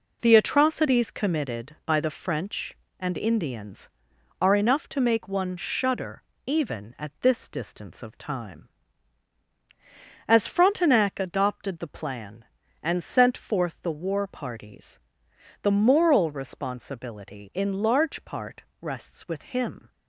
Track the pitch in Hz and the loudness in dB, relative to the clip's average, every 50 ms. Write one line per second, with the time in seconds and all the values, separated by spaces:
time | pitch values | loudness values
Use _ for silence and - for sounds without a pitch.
0 | _ _ _ _ - 233 226 214 - - - 285 294 311 - - 320 262 254 240 | _ _ _ _ 6 8 8 8 6 4 4 4 4 4 4 2 2 2 4 2
1 | 233 - _ - - 190 170 156 143 131 117 117 117 - 151 _ _ - 156 151 | 2 -2 _ -2 0 0 0 0 -2 -2 -4 -6 -8 -10 -16 _ _ 0 0 2
2 | 147 156 - - - - 160 151 180 208 - - - - - _ _ _ _ _ | 0 -2 -6 -6 -4 -2 -2 -2 -2 -4 -6 -8 -8 -10 -14 _ _ _ _ _
3 | 185 180 175 - - 226 233 220 175 135 123 110 104 104 92 - - - _ _ | -4 -4 -2 -2 0 0 0 0 0 -2 -4 -6 -8 -10 -12 -14 -18 -18 _ _
4 | _ _ _ _ _ _ _ _ 180 190 202 202 202 226 262 302 - - - 285 | _ _ _ _ _ _ _ _ 4 4 4 4 4 4 2 2 0 -4 -2 0
5 | 247 240 233 226 - - 196 190 185 185 185 175 - - - - - 262 254 190 | 2 2 0 0 -2 -4 -4 -2 -2 -2 -4 -6 -6 -6 -4 -2 0 -2 -2 -2
6 | 127 107 98 - _ _ _ _ _ - 294 320 277 - 127 101 101 110 - - | -6 -10 -10 -16 _ _ _ _ _ -2 0 0 0 0 -4 -6 -8 -12 -10 -10
7 | 147 147 _ _ - 254 240 - - - - 143 110 - - - 107 90 - - | -10 -10 _ _ 2 2 2 2 -6 -8 -6 -8 -8 -8 -10 -12 -14 -12 -12 -12
8 | - 110 _ _ - - 139 123 113 101 85 - - _ _ _ _ _ _ _ | -14 -14 _ _ -8 -6 -6 -6 -6 -10 -14 -16 -20 _ _ _ _ _ _ _
9 | _ _ _ _ _ _ _ _ _ _ _ _ _ _ _ _ _ - - - | _ _ _ _ _ _ _ _ _ _ _ _ _ _ _ _ _ -20 -20 -20
10 | - - - - _ - 220 226 - - - - 349 392 415 - 359 311 254 220 | -20 -20 -20 -18 _ 4 4 4 4 2 2 4 4 4 4 2 2 4 4 4
11 | 208 196 _ - 190 180 - 196 196 208 - _ - 196 180 160 - 147 - - | 2 0 _ -6 -6 -4 0 0 0 0 0 _ -8 -8 -6 -6 -10 -10 -8 -8
12 | - 143 131 120 110 101 107 110 117 _ _ _ _ _ _ _ - 160 175 180 | -6 -6 -6 -6 -8 -10 -14 -16 -20 _ _ _ _ _ _ _ -2 0 0 0
13 | - - - 254 247 254 247 - - - 220 185 180 170 - _ - 175 151 147 | -2 0 4 6 6 6 4 -2 -6 -2 0 0 0 -2 -4 _ -4 -4 -4 -2
14 | 170 190 196 202 202 196 - - - 127 117 110 - 107 107 107 - - - _ | -4 -4 -2 -2 -4 -6 -8 -8 -8 -8 -8 -8 -12 -16 -16 -18 -18 -18 -20 _
15 | _ _ _ _ _ _ _ _ - - - _ - 208 202 202 214 233 277 311 | _ _ _ _ _ _ _ _ -20 -20 -20 _ 0 0 2 4 4 6 6 6
16 | 339 339 302 214 170 156 143 143 135 - - _ 147 131 127 120 - - 135 117 | 6 6 4 4 4 0 -2 -6 -8 -10 -8 _ -6 -6 -6 -6 -8 -10 -10 -8
17 | - 123 107 104 98 - 107 104 104 98 _ 190 196 202 196 196 208 220 247 277 | -8 -10 -10 -10 -14 -14 -14 -16 -16 -10 _ -4 -2 -2 -2 0 0 2 2 2
18 | 320 - - - _ - - 123 107 107 - - _ _ _ _ - 156 135 - | 0 0 -4 -14 _ -8 -8 -6 -6 -8 -12 -16 _ _ _ _ -8 -6 -6 -6
19 | - - - - - - 165 143 - - - 247 254 - 107 - - _ _ _ | -10 -14 -16 -16 -8 -8 -8 -8 -8 -6 -4 -4 -4 -4 -6 -12 -20 _ _ _
20 | _ | _